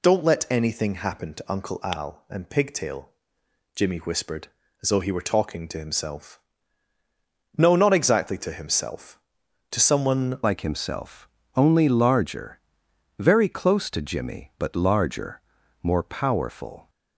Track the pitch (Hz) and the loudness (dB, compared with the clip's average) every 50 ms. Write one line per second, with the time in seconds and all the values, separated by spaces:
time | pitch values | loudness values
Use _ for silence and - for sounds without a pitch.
0 | - 175 185 185 156 160 156 - - - 131 120 117 117 110 - 110 104 95 90 | 6 6 4 6 4 2 2 2 2 0 0 2 2 0 0 -2 -2 -4 -2 -2
1 | - 98 90 - 92 80 76 - - - 95 98 - - 95 - - 95 87 78 | -4 -6 -4 -4 -10 -12 -10 -12 -8 -6 -6 -6 -4 -6 -8 -6 -4 -4 -4 -4
2 | 76 73 - _ _ _ 95 98 90 _ - 143 143 139 - - - 76 67 67 | -6 -10 -12 _ _ _ -10 -10 -10 _ 0 0 0 0 -6 -8 -8 -8 -8 -10
3 | 69 _ _ _ _ _ _ _ _ _ _ _ _ _ _ - 101 92 92 82 | -12 _ _ _ _ _ _ _ _ _ _ _ _ _ _ -2 -2 0 0 -4
4 | - 87 82 - - - 80 78 - _ _ _ _ _ _ _ - - 104 98 | -6 -6 -6 -6 -6 -8 -10 -10 -12 _ _ _ _ _ _ _ -4 -2 0 0
5 | 90 98 92 90 - - - 107 107 - - 85 82 80 - 82 78 78 78 - | 0 -2 -4 -4 -4 0 0 0 0 -2 -8 -12 -10 -10 -10 -10 -10 -6 -6 -6
6 | - 76 73 73 - - - _ _ _ _ _ _ _ _ _ _ _ _ _ | -6 -6 -10 -10 -14 -20 -20 _ _ _ _ _ _ _ _ _ _ _ _ _
7 | _ _ _ _ _ _ _ _ _ _ _ - 160 175 175 175 196 208 196 175 | _ _ _ _ _ _ _ _ _ _ _ 4 6 6 8 6 6 6 4 4
8 | - - 117 101 80 - 98 - - 90 80 - 76 71 - - - 57 - - | 4 2 2 2 2 -2 -8 -6 -6 -10 -10 -10 -6 -4 -4 -4 -4 -6 -10 -12
9 | - - - _ _ _ _ _ _ _ _ _ _ _ - 113 - - 147 143 | -16 -20 -20 _ _ _ _ _ _ _ _ _ _ _ -2 0 2 2 2 2
10 | 139 135 131 131 131 127 127 - - 107 95 - - 80 73 - - - 73 - | 2 2 0 0 0 -2 -2 -2 0 -2 -2 0 -2 -4 -4 -4 -6 -6 -8 -8
11 | - - - - - _ _ _ _ _ _ 127 139 156 165 165 160 139 123 117 | -10 -14 -18 -20 -20 _ _ _ _ _ _ 4 4 6 6 6 4 4 4 4
12 | 117 123 135 123 87 - - - - 57 - _ _ _ _ _ _ _ _ _ | 4 4 4 2 0 -2 -6 -12 -12 -14 -18 _ _ _ _ _ _ _ _ _
13 | _ _ _ - 98 147 202 226 220 180 - - - 185 202 208 - - - - | _ _ _ 0 2 4 4 6 4 2 -2 0 2 2 2 2 -2 -4 -6 -6
14 | 73 - 87 73 62 62 - 60 62 _ _ _ 76 76 - 87 90 92 104 107 | -6 -4 -6 -6 -6 -6 -10 -12 -14 _ _ _ -6 -2 0 0 2 2 4 2
15 | 92 69 - - 50 - - - _ _ _ _ _ _ _ _ - 85 87 87 | 2 0 -2 -8 -10 -10 -12 -16 _ _ _ _ _ _ _ _ -2 0 0 0
16 | 82 _ - - 139 135 120 87 65 58 - - 62 55 - - - _ _ _ | 0 _ -6 -4 -2 0 0 0 -2 -4 -8 -12 -14 -12 -14 -16 -20 _ _ _
17 | _ _ _ | _ _ _